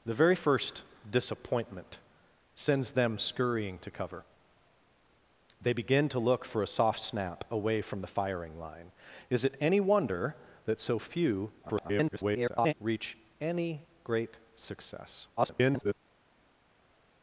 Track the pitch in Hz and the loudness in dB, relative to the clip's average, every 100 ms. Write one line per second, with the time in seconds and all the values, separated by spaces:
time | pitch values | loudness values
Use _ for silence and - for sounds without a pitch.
0 | 113 113 165 156 151 131 - - - - | -4 4 4 4 4 2 0 -8 -16 -20
1 | 107 123 - - - 120 110 92 - - | 0 0 0 -8 -4 -4 -4 -12 -14 -20
2 | _ _ _ _ _ - - 139 123 131 | _ _ _ _ _ -4 2 2 2 2
3 | 120 107 - - 123 117 101 92 - - | 2 2 -4 0 0 0 -2 -6 -12 -8
4 | 92 87 - _ _ _ _ _ _ _ | -8 -8 -14 _ _ _ _ _ _ _
5 | _ _ _ _ _ - 120 117 113 135 | _ _ _ _ _ -4 -2 -2 2 2
6 | 147 131 117 123 - 113 98 - 113 - | 4 0 2 0 0 -2 0 2 2 2
7 | - 113 95 - - 113 104 110 98 101 | -4 -4 -4 -6 -4 -2 0 0 -2 -6
8 | 95 - 98 92 82 80 80 80 85 _ | -4 -2 -2 -4 -8 -10 -12 -14 -20 _
9 | - - - 123 131 - 151 196 196 208 | -20 -20 -2 2 2 2 2 4 4 4
10 | 123 87 123 - - - - 110 - 117 | 4 -2 -2 -6 -20 -8 -4 -2 0 -2
11 | - 170 165 98 107 - - 104 - 101 | -2 0 2 2 -2 -8 -2 -2 0 0
12 | 156 - 101 107 120 - 120 - 107 110 | 0 0 0 2 0 2 2 2 -2 -2
13 | - - _ _ 156 175 170 151 - _ | -4 -12 _ _ -4 -2 -2 -4 -12 _
14 | - 113 113 - _ - - 98 - - | -2 -2 -2 -10 _ -14 -10 -10 -10 -12
15 | - - - - - - 127 139 104 - | -14 -16 -10 -2 -2 4 4 4 0 -2
16 | _ _ _ _ _ _ _ _ _ _ | _ _ _ _ _ _ _ _ _ _
17 | _ _ | _ _